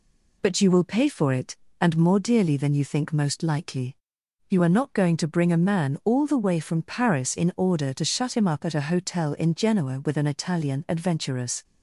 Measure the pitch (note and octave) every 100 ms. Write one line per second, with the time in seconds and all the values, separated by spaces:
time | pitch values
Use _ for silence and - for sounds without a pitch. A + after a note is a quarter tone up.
0 | _ _ _ _ G3+ - G3 F3+ - G3+
1 | C#4+ - C#3+ B2+ - - - _ F3 D#3+
2 | E3 G3 F#3+ A#3+ F3 C#3 C#3+ C#3+ C3+ D3+
3 | D3 D3+ C#3+ - D#3+ D3 - C3 B2+ -
4 | _ _ _ _ _ F#3 E3+ F#3+ C#4 -
5 | F3+ D#3+ D#3 F3 F3 E3+ F#3 G3+ C#3 C#3
6 | - B3+ D4 D4 G3+ E3+ - E3 - -
7 | B3 D3 B2 - E3+ - F#3 F3 C#3 C3+
8 | D#3+ - B3+ B3 G3 D3 E3+ D3+ C#3+ F3+
9 | - F3+ D3+ - E3 E3 A3 A3 C3 C3+
10 | D3+ D3 D3 C#3+ - F3 D3 C3+ - E3
11 | F3+ D#3+ - B2+ B2 - _ _